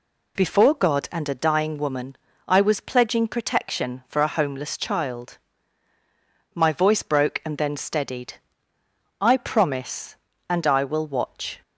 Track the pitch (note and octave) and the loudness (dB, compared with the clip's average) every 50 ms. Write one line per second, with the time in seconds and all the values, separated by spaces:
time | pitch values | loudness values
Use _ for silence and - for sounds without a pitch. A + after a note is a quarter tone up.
0 | _ _ _ _ _ _ _ - F#3+ - - G3+ G#3+ C4+ D4+ - - E3 C#3+ C#3+ | _ _ _ _ _ _ _ -2 -2 2 4 6 6 6 4 4 2 2 2 0
1 | - - - E3+ D3+ C#3+ C#3 B2+ - D#3+ D#3 D#3 D#3 D#3 D#3 C#3+ D3 C#3+ C3 C3 | -2 -4 -8 -6 -4 -4 -4 0 0 0 2 2 0 -2 -4 -4 -4 -4 -4 -6
2 | B2 C3+ C3+ _ _ _ _ _ _ - F#3 G3 G3+ G3+ G#3+ - _ - - B3+ | -8 -10 -14 _ _ _ _ _ _ 2 2 4 4 4 2 0 _ 0 2 2
3 | A#3+ G#3 - A3+ A3+ A3 - A#3+ - - - - - - - - C#3 B2 B2 C3 | 2 4 2 0 0 0 -2 -6 -6 -2 -2 -2 -2 -4 -6 -4 -4 -6 -6 -10
4 | _ _ - D3+ D3 D3+ - - D3 C#3+ C#3 C3+ D3 - - - - - G#3+ F#3 | _ _ 0 0 0 2 2 0 -2 0 -2 -6 -6 -8 -6 -8 -4 -4 -2 -2
5 | D3+ C3 B2 A#2+ B2 - - _ _ _ _ _ _ _ _ _ _ _ _ _ | -2 -2 -4 -8 -10 -14 -18 _ _ _ _ _ _ _ _ _ _ _ _ _
6 | _ _ _ _ _ _ _ _ _ _ _ E3+ E3 D#3+ D3+ - F3+ G3+ G#3+ - | _ _ _ _ _ _ _ _ _ _ _ 2 2 2 4 4 4 4 4 2
7 | - _ D3+ C#3+ D3 - - - _ D#3 D3+ - D3+ C#3+ D3 C#3 - - - D3+ | 0 _ 2 2 2 2 0 -6 _ -6 -4 -2 -2 -4 -4 -6 -8 -4 -4 -4
8 | C#3+ - C3 B2 B2 - - _ _ _ _ _ _ _ _ _ _ _ _ _ | -4 -4 -8 -10 -10 -14 -16 _ _ _ _ _ _ _ _ _ _ _ _ _
9 | _ _ _ _ G3 A3+ C4 C4 _ - - A3+ F#3+ D3+ C3+ B2+ B2 - - - | _ _ _ _ 2 2 2 2 _ -2 2 2 2 2 0 -6 -6 -8 -10 -10
10 | - - - _ _ _ _ _ _ - F3+ F3 D#3 D3+ C#3 C3+ C#3 C3 D3 D#3 | -10 -14 -18 _ _ _ _ _ _ -4 -4 0 2 2 2 2 2 0 -2 -4
11 | D#3 D3 C#3+ B2 A#2+ _ _ - - - - - _ _ _ | -4 -2 -2 -4 -4 _ _ -12 -12 -12 -12 -14 _ _ _